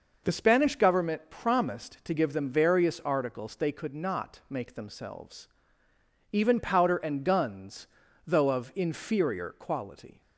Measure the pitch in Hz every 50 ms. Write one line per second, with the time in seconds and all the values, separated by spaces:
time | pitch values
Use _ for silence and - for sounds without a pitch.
0 | _ _ _ _ _ 175 165 - - 220 226 262 294 277 - - 214 185 180 185
1 | 170 165 160 - - _ - - - 233 247 262 - 131 101 117 - - - -
2 | _ - 165 147 160 147 139 151 143 135 127 151 156 170 180 180 175 165 147 -
3 | - 143 139 135 123 117 - 110 107 110 - _ 151 151 143 - 165 143 135 151
4 | 170 190 185 135 - - - - _ _ 139 131 120 - - - 107 104 - -
5 | 123 98 101 - - - - - - _ _ _ _ _ _ _ _ _ _ _
6 | _ _ _ _ _ _ - 208 214 226 247 226 - - 190 180 175 175 180 170
7 | - 156 147 139 135 175 190 190 147 117 98 95 95 95 - - - _ _ _
8 | _ _ _ _ _ 160 170 156 143 139 131 127 117 - - 202 180 165 156 -
9 | - - 220 208 175 135 104 90 87 80 - _ - - 160 131 104 98 - -
10 | - - - _ _ _ _